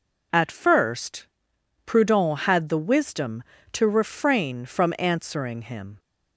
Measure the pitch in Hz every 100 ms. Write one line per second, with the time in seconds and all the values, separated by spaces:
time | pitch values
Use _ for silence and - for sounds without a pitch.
0 | _ _ _ 170 165 - 349 302 117 120
1 | - - - _ _ _ _ _ - 226
2 | 220 214 165 143 - 180 156 160 160 277
3 | 285 - 127 113 - _ _ - 220 208
4 | 208 - 294 254 143 123 123 - 175 -
5 | 175 170 - 151 127 117 110 117 98 104
6 | _ _ _